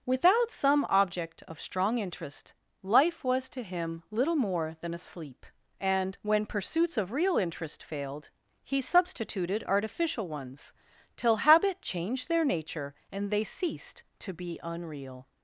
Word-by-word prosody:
Without 370 - +5
some 285 -6 +3
object 175 -4 +1
of 160 - -12
strong 195 +6 0
interest, 175 -8 -6 0.3
life 265 - +4
was 255 0 0
to 250 -2 -6
him 165 -3 -5
little 265 +10 +1
more 170 - -1
than 170 0 -5
a - - -4
sleep; 160 -6 -11 0.3
and, 190 0 0
when 210 0 +2
pursuits 325 - 0
of 205 -2 -1
real 350 +7 +2
interest 170 -4 -2
failed, 145 -1 -6 0.3
he 275 0 0
substituted 225 - +1
artificial 220 - 0
ones, 135 -2 -9 0.5
till 225 -3 +3
habit 340 +5 +7
changed 215 - -3
their 335 -1 +3
nature, 155 - -2 0.2
and 200 +1 -3
they 210 0 +2
ceased 350 +9 -5 0.2
to 190 - -6
be 175 -1 -7
unreal. 145 -6 -8
195 Hz, 145 wpm, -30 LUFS, 170-260 Hz, 0.5 s, habit